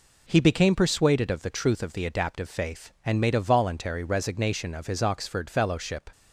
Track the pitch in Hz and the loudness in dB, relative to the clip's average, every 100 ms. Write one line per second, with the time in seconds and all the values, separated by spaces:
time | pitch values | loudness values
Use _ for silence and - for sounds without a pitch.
0 | _ _ - 165 156 - 185 185 180 - | _ _ 2 6 6 6 4 4 2 2
1 | 151 139 110 87 - - 135 113 92 - | 2 2 0 -2 -4 -2 0 0 -4 -4
2 | 85 95 85 - 87 - 82 80 - _ | -4 -2 -4 -4 -8 -6 -6 -8 -18 _
3 | - 107 117 117 90 123 101 82 90 85 | -2 0 2 0 4 2 2 -4 -6 -6
4 | 87 98 - 95 110 107 92 80 90 90 | -2 -2 -2 -2 -2 -2 -6 -8 -8 -2
5 | 110 98 - 101 80 - 104 85 - 80 | 0 -2 -6 -8 -4 -2 -2 -2 -6 -10
6 | - _ _ | -12 _ _